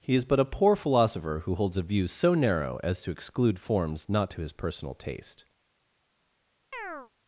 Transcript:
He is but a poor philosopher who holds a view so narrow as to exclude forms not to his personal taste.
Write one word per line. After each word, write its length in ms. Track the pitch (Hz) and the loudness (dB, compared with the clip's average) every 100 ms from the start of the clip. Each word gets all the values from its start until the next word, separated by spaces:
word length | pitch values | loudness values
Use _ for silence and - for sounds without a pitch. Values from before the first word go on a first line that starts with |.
He 120 | - | 2
is 100 | 131 | 0
but 140 | 127 135 | 4 2
a 60 | |
poor 300 | 131 - 202 | 2 4 4
philosopher 680 | 208 147 127 110 90 78 78 | 4 4 4 4 2 -4 -4
who 80 | 95 | -2
holds 240 | 87 101 92 | 0 0 0
a 60 | |
view 240 | 85 104 90 | 0 0 0
so 260 | - 175 | 2 2
narrow 460 | 175 123 85 67 62 | 4 2 2 -2 -4
as 200 | 85 92 | -4 -4
to 80 | - | -6
exclude 480 | 80 - - 120 90 | -8 -8 0 2 0
forms 500 | - 104 82 78 - | -2 0 0 -4 -2
not 220 | 104 98 | -2 -2
to 100 | - | -6
his 100 | 78 | -8
personal 440 | - 87 - 71 | -6 -6 -6 -12
taste. 500 | - - 52 - - _ _ _ _ _ _ _ _ _ _ _ _ _ 494 392 302 233 _ | -10 -10 -10 -14 -20 _ _ _ _ _ _ _ _ _ _ _ _ _ -8 -6 -10 -14 _